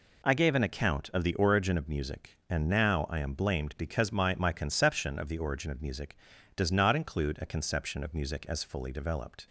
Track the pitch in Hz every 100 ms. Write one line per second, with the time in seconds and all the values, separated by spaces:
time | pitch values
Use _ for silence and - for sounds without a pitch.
0 | _ - - 135 165 135 107 - 107 71
1 | - 92 87 85 101 104 92 85 73 73
2 | 67 78 - _ _ 85 78 104 107 87
3 | - 82 69 69 98 87 73 - 82 -
4 | 107 107 92 92 90 - 76 - 151 -
5 | 76 67 78 80 78 71 82 67 73 65
6 | 71 - - - - - 87 95 98 143
7 | 160 - 76 76 76 80 - 73 - 73
8 | 71 76 71 76 - 80 - 71 65 67
9 | 76 78 57 - -